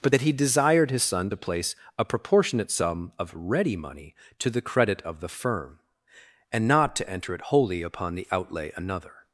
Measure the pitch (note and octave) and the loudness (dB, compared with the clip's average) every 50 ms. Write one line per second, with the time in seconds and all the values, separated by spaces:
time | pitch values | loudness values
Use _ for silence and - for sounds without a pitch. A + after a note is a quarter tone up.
0 | - C#3 C3+ C3 C3 D#3 D3 C3+ C#3+ C3+ A#2+ D3 C#3 D3+ D#3+ E3 D#3+ B2+ C3 A#2+ | 4 4 4 4 4 2 2 2 0 2 4 4 4 6 6 4 4 2 2 -2
1 | - - G2+ F2+ F#2 G2+ G#2 - - - F2 F2 F2 - - _ - - _ - | 0 0 0 -2 -2 -2 -4 -6 -4 -4 -2 -2 -2 -4 -8 _ -18 -12 _ -4
2 | A2 _ - - - - G3 G3+ F#3 - - A#2 G2 - - - F2 E2+ E2 E2+ | -2 _ -2 -4 0 4 4 4 4 4 0 -2 -2 -2 -2 0 0 0 -2 -4
3 | F2 D#2+ _ - F#2 E2 - E2 E2+ F#2 A#2 E3+ G3+ D#3 G#2 E2+ D2 C#2 C2+ D2 | -8 -10 _ -10 -10 -8 -8 -10 -4 -2 0 0 0 0 -2 -4 -8 -12 -14 -16
4 | D2 D2+ _ _ - - _ _ - C3 A2+ A#2+ - - - B2+ A#2 G#2 G2 - | -18 -18 _ _ -20 -20 _ _ -4 -2 -2 -2 -4 0 2 4 4 4 2 -2
5 | - E2 E2 D#2 F2 E2+ - - - B2+ A#2 F2+ C#2 B1+ D#2+ _ _ _ _ _ | -4 -10 -10 -8 -10 -12 -10 -6 -4 -4 -4 -4 -6 -10 -16 _ _ _ _ _
6 | _ _ _ - - _ _ _ _ _ - A2+ A2 A2+ C#3+ D#3 D3+ C3+ - - | _ _ _ -20 -20 _ _ _ _ _ -2 0 2 4 4 4 4 2 0 -2
7 | - - F#2+ F2+ - - F2+ E2+ - - C#3+ C#3+ C3 G2 F2+ F2 E2+ E2+ - - | -2 -2 -6 -8 -6 -8 -8 -8 -4 2 4 4 4 4 -2 -4 -4 -6 -6 -6
8 | F#2+ F2 F2 F#2 F#2 - F#2+ F#2 F#2 - E2+ E2 D2+ D2+ - - F2+ F#2 F#2+ F2 | -6 -4 -4 -6 -4 -2 -2 -2 -2 -4 -8 -8 -8 -8 -8 -8 -6 -4 -6 -6
9 | - - - - _ _ | -6 -12 -20 -20 _ _